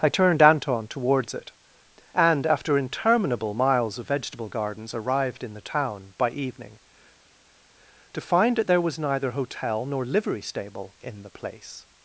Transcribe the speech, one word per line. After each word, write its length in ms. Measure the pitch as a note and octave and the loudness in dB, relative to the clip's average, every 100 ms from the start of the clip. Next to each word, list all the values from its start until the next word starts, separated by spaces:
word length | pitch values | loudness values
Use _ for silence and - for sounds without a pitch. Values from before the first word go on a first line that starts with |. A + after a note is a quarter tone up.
I 60 | D3+ | 2
turned 320 | - F#3 D#3 | 4 4 8
Anton 460 | D3+ D#3 C#3+ A#2+ G#2+ | 8 8 0 -2 -2
towards 480 | C#3 B2 C3+ B2 | -4 2 2 0
it, 160 | - - _ _ _ _ - _ | -10 -12 _ _ _ _ -20 _
and 320 | - E3+ D3+ D#3 | 2 4 4 2
after 300 | C#3+ - C#3+ | 0 2 2
interminable 760 | C3 - A3+ A#3 F3+ A#2 G#2+ | 0 -2 2 2 2 0 -2
miles 460 | G#2+ C3+ B2+ A2+ G#2 | 0 2 4 2 -4
of 80 | A2+ | -4
vegetable 400 | C#3+ C3 A#2 A2 | -4 -4 -10 -6
gardens 460 | A2+ G#2 G#2 A2 | -4 -4 -6 -8
arrived 500 | A#2+ A2 C3+ C3+ B2 | -6 -2 0 -2 -6
in 120 | A#2 | -10
the 60 | G#2 | -10
town 520 | - D3 C3+ G2+ F#2+ - | -6 -4 -2 -6 -14 -2
by 140 | A#2+ | -2
evening, 480 | C#3 C3 C3 A2 G#2+ _ _ _ _ _ _ _ _ _ _ _ _ _ | 0 -8 -8 -18 -18 _ _ _ _ _ _ _ _ _ _ _ _ _
to 80 | - | -12
find 360 | - F3 A#3 A#3 | 0 4 4 2
that 100 | G#3+ | 2
there 140 | F3+ | 2
was 180 | E3+ D#3 | 2 -2
neither 320 | D3 C3+ C3 | -2 -2 -2
hotel 560 | A#2 B2+ - B2 A2 C3 | -2 -6 -4 -4 -2 -2
nor 180 | C#3 | -4
livery 380 | B2 E3 G#3 A2+ | -2 -2 -2 -6
stable 500 | - A#2 G2+ G#2 F#2+ _ | -6 -8 -8 -10 -12 _
in 200 | A#2+ G#2 | -14 -12
the 80 | G2 | -16
place. 560 | - G2+ A2 - - - _ | -10 -10 -10 -18 -20 -20 _